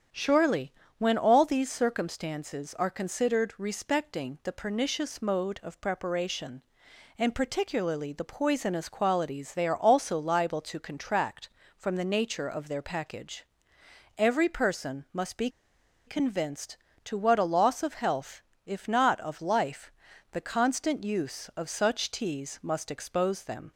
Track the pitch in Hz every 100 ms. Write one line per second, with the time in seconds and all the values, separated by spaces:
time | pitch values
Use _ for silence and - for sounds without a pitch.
0 | _ - - 294 320 170 131 _ _ _
1 | 226 226 214 247 302 262 262 - 233 233
2 | 170 - 160 151 151 143 143 - 185 -
3 | 185 - 240 226 220 - 202 208 - 196
4 | - 160 131 143 - - 214 208 277 -
5 | 294 - 214 190 190 202 165 - 202 185
6 | 180 175 180 - 143 131 _ _ - -
7 | - - 233 233 262 - 392 254 175 156
8 | 143 147 - - 294 277 208 175 - -
9 | 196 180 156 139 139 - 170 160 220 269
10 | - 165 156 170 170 156 - 160 - 143
11 | - 202 131 - - _ - _ 196 185
12 | 180 208 226 - 143 - 147 143 - 170
13 | 151 110 - - _ _ _ _ - -
14 | _ - 214 247 330 - 226 170 139 135
15 | - 175 185 - 240 _ _ _ _ _
16 | _ 302 269 190 151 143 - - _ _
17 | - 208 220 226 175 170 220 - 311 -
18 | 214 139 - - _ _ - 190 - 233
19 | 262 175 151 147 165 220 143 139 - _
20 | - - _ 175 - 233 247 254 311 294
21 | 208 208 135 - - - 160 - 208 247
22 | - - 202 139 139 - 165 160 - 143
23 | - 180 185 196 - 117 -